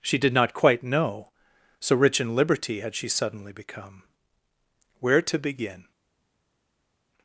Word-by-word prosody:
She 145 - 0
did 135 -1 +2
not 120 -2 +3
quite 120 0 +4
know, 125 -5 -2 0.5
so 135 - +2
rich 140 +2 +4
in 115 -3 -4
liberty 135 -6 0
had - - -9
she - - -5
suddenly 100 -2 -3
become, 100 -2 -17 1.0
where 135 +5 +4
to 170 -1 -2
begin. 115 - -8
125 Hz, 130 wpm, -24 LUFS, 105-140 Hz, 1.0 s, quite